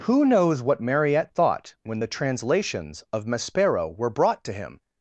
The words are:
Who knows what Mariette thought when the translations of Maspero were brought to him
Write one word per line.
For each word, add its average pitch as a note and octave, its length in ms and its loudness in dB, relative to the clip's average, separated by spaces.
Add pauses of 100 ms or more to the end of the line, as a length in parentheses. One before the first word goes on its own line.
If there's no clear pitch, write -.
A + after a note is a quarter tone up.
Who C#4 200 4
knows F3 380 4
what C3+ 180 0
Mariette C#3+ 540 0
thought - 500 0
when A2 160 -6
the A2 100 -2
translations A#2+ 1040 -4
of G#2+ 140 -6
Maspero A#2 720 -2
were A#2+ 140 -4
brought F#3 320 0
to A2 100 -8
him D2+ 260 -12 (220)